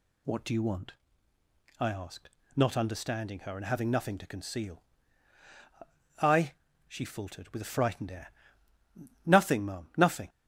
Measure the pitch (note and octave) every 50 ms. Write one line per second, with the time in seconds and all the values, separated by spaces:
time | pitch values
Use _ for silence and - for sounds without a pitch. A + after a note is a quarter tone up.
0 | _ _ _ _ _ C#3 A2+ A2+ - - A#2+ A2+ A2 A2+ G2 F2+ G2 - - _
1 | _ _ _ _ _ _ _ _ _ _ _ _ _ - - - B2+ A2+ G2+ G2
2 | F2+ E2+ - - _ - _ _ _ _ - C3+ C3+ B2 - B2 A2+ A2 A2 -
3 | - - A#2 A2 A2 G2+ G2+ F#2 - G2+ F#2+ G2 G2+ G2 B2+ A#2+ A#2 A2+ B2 B2
4 | - A#2+ G2+ F#2 - - - F#2+ - - - B2 G#2+ G2 E2 - _ _ _ _
5 | _ _ _ _ _ _ _ - - - - - - - _ - - _ _ _
6 | _ _ _ - - D3+ D3+ D#3+ E3 C#3 - _ _ _ _ _ _ _ - -
7 | C3 - - - G2+ F#2+ - - F2+ - - A2+ G#2+ - - - B2 A#2 - -
8 | G#2+ F#2 F#2 F2 E2 - _ _ - - _ _ _ _ _ _ _ _ _ -
9 | - - _ _ _ E3 F3 G3 F#3 - D3 G#2+ G2+ G2+ F#2+ F2+ E2 - - -
10 | F3 E3+ - - G2 - _ _ _